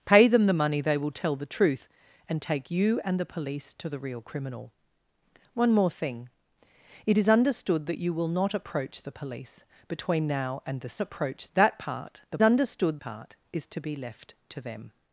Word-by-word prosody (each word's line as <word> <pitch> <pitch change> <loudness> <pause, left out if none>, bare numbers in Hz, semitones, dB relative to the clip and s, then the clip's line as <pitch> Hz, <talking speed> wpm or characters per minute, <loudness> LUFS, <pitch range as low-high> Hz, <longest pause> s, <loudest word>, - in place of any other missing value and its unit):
Pay 205 +4 +11
them 235 -3 +6
the 190 - +5
money 150 -3 +1
they 150 0 +2
will 145 +1 -3
tell 150 +1 -2
the 140 +1 -8
truth 135 0 +1 0.4
and 160 -2 -3
take 150 0 -3
you 205 +6 +2
and 185 -1 -1
the 180 - -1
police 145 -5 -7
to 165 - -7
the 145 -2 -7
real 130 -3 -7
criminal. 130 -2 -9 0.8
One 240 -1 +4
more 195 -5 +5
thing 125 -7 -7 0.8
it 215 -1 +4
is 215 0 +4
understood 220 - +4
that 170 - -2
you 175 0 -2
will 165 0 -1
not 185 +4 0
approach 150 -9 -5
the 140 - -11
police 130 -4 -11 0.2
between 165 -1 -1
now 135 -2 -3
and 135 -1 -5
this 125 - -8
approach. 150 -9 -5
That 200 +3 +5
part - - -9
the - - -6
understood 220 - +4
part 115 -6 -12 0.2
is 165 -4 -5
to 165 - -7
be 150 -1 -6
left 120 -5 -12
to - - -9
them." - - -12
155 Hz, 190 wpm, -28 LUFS, 140-190 Hz, 0.8 s, Pay